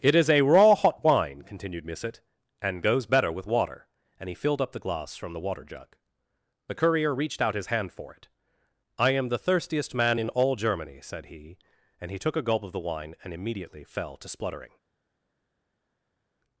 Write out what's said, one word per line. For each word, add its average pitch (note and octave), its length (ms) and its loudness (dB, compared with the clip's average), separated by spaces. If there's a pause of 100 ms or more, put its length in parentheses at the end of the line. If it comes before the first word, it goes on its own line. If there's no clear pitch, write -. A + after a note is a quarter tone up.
"It D3 140 4
is D#3 160 6
a D3 100 6
raw F#3 320 8
hot - 300 2
wine," D#2+ 400 2
continued F2+ 420 -8
Misset, E2+ 360 -8 (380)
"and F2+ 220 -4
goes A2+ 240 2
better A#2 260 2
with F2 140 -6
water;" - 420 -2 (320)
and F#2 100 -8
he F2+ 60 -8
filled D3 240 -2
up C3 120 -2
the A2+ 80 -10
glass E2 360 -6
from F2 180 -10
the E2+ 60 -8
water F2+ 240 -6
jug. C#2+ 320 -16 (720)
The - 60 -8
courier D#3+ 400 0
reached C#3+ 260 -4
out A2 140 0
his G2 140 -4
hand G#2 260 -2
for C#2+ 220 -14
it. - 120 -20 (720)
"I B2+ 140 4
am C3+ 180 0
the A#2+ 80 0
thirstiest E3 560 -2
man A#2 260 2
in A2+ 120 -2
all C3 260 2
Germany," E2+ 460 -4
said D#2+ 240 -12
he, D#2+ 320 -18 (420)
and F2 120 -8
he F#2+ 80 -8
took D#3 180 -4
a D#3 40 -2
gulp A2 220 0
of F#2+ 80 -12
the F#2+ 80 -6
wine D#2+ 360 -6 (100)
and F2 80 -8
immediately F2 500 -8
fell D2+ 320 -8
to - 140 -16
spluttering. D#2 420 -8 (1900)